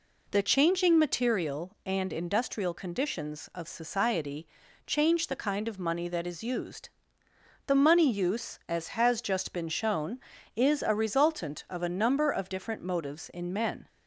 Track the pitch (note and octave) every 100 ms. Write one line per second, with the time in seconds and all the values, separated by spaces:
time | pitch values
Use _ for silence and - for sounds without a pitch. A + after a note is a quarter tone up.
0 | _ _ _ G3+ G3 - D#4 F#4 F4+ E4
1 | D#4 - A#3+ G#3+ D#3 C#3 F3+ _ - F#3+
2 | F#3+ D#3 F3 G3+ B3 - F3+ E3+ F3+ F3
3 | C#4+ - D3+ D3+ - - E3 - D#3+ G3
4 | A#3 G3+ D3 D3 - _ - _ - -
5 | D#4 E4+ - C4 G#3+ G3 A3 F#3+ F3 E3+
6 | F3 E3+ F3 E3+ A3+ B3 B2 - - _
7 | _ _ _ _ _ _ - C#4 C#4+ E4+
8 | D4+ G3+ F3+ A3+ - - - E3+ - A3
9 | A#3+ A#3 - F#3+ - F3+ E3 - A3 F3+
10 | D3+ B3+ - - - - C4+ D4+ - G#3
11 | A3 C4 D#4 D#4+ D#3 D3+ - F3 E3+ F3+
12 | A3+ C#4 D4+ - F#3 F#3+ - A3+ F#3 F3+
13 | C#3+ D3+ - F3 F3 F#3+ A3+ B2 - _